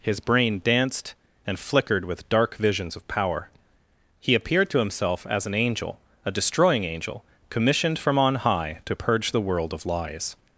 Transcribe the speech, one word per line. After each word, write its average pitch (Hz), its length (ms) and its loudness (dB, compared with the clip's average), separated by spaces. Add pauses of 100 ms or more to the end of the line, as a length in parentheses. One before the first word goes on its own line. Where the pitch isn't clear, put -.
His 107 180 -2
brain 113 440 2
danced 123 520 0 (300)
and 95 140 -4
flickered 104 460 2
with 87 240 -8
dark 113 260 2
visions 98 400 -2
of - 120 -16
power. 92 420 -2 (720)
He 123 160 2
appeared 180 360 0
to 143 80 2
himself 98 500 -2
as 104 160 -2
an 98 80 -6
angel, 113 460 -2 (260)
a 101 60 -2
destroying 120 520 2
angel, 82 420 -8 (240)
commissioned 143 500 2
from 139 180 2
on 135 180 4
high 87 500 0
to - 100 -4
purge 113 380 -2
the 117 100 0
world 87 320 -2
of 80 120 -10
lies. 85 500 -4 (240)